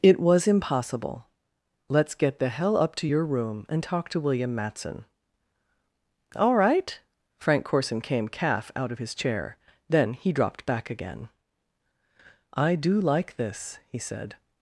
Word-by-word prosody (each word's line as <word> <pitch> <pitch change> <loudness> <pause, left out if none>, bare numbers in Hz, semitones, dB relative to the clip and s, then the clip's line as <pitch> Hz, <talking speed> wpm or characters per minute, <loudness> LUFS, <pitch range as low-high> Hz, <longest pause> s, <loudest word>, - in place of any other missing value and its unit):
It 190 -1 +10
was 175 +1 +5
impossible. 125 - 0 0.6
Let's 150 +2 +2
get 145 -2 0
the 130 - +1
hell 180 - 0
up 160 +1 +2
to 160 - -2
your 155 +2 +2
room 110 -7 -3
and 160 +1 -1
talk 175 0 -3
to 170 - -1
William 125 -4 -1
Matson." 105 -2 -7 1.3
"All 235 +4 +5
right." 285 - +3 0.4
Frank 150 -3 +2
Corson 135 -6 0
came 115 -2 -2
calf 110 0 -1
out 130 -2 -3
of 120 - -9
his 120 -2 -6
chair, - - -3 0.3
then 110 - +4
he 185 +9 -1
dropped 135 -6 -1
back 115 -4 -3
again. - - -10 1.2
"I 155 +6 +3
do 180 +6 +2
like 165 -1 +1
this," 110 -5 -6
he - - -7
said. - - -8
145 Hz, 150 wpm, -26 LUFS, 120-175 Hz, 1.3 s, It